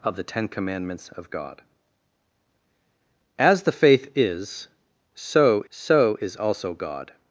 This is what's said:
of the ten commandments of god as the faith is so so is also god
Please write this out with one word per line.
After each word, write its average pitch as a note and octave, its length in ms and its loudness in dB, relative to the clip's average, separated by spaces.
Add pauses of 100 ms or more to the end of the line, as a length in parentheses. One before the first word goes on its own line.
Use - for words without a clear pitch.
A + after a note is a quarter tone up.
of G2 120 -4
the F#2 80 -8
ten A2 260 -6
commandments F#2+ 680 -8
of F2 120 -18
god D2 320 -12 (1800)
as F3+ 260 4
the D#3 80 0
faith C#3 440 4
is G2 520 -4 (460)
so B2+ 560 2
so B2+ 520 2
is G2 160 -8
also G2+ 380 -4
god D2 380 -10 (180)